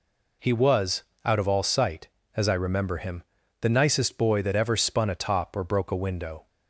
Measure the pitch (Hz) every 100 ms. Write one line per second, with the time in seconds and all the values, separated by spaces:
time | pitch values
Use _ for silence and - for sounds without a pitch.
0 | _ _ _ _ 127 117 135 120 95 -
1 | _ _ - 107 98 98 - - 117 78
2 | - _ _ - 104 92 92 95 98 85
3 | 92 90 - _ _ _ 117 120 147 -
4 | 123 - 113 107 98 101 113 110 - -
5 | 107 87 - 95 85 101 87 101 92 92
6 | 95 90 82 78 _ _